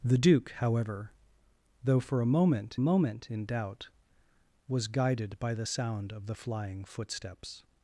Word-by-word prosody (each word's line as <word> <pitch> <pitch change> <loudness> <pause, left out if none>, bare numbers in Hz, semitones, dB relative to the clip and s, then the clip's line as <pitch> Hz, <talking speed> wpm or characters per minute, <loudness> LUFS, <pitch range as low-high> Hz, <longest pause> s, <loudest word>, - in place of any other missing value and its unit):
The 125 0 +5
duke, 140 -1 +6
however, 110 -3 -1 0.7
though 130 0 +5
for 130 0 -1
a - - +1
moment 130 - +3
moment 140 - +2
in 110 -2 -5
doubt, 110 -3 -5 0.8
was 125 -3 -1
guided 115 -4 -1
by 115 -1 -2
the 115 0 -5
sound 110 -4 -3
of 105 -2 -12
the 110 +1 -6
flying 100 -2 -7
footsteps. 95 - -9
115 Hz, 145 wpm, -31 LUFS, 105-130 Hz, 0.8 s, duke